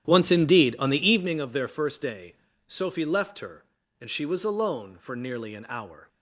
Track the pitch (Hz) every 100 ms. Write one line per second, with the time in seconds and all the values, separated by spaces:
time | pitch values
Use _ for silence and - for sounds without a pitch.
0 | - 180 175 175 151 185 131 113 135 143
1 | 185 220 180 160 135 131 123 - 151 -
2 | 135 104 87 _ _ _ _ - 185 170
3 | 151 190 196 - 98 78 _ _ _ _
4 | 120 - 147 180 214 208 214 131 98 92
5 | - 123 127 120 110 104 113 120 101 76
6 | - _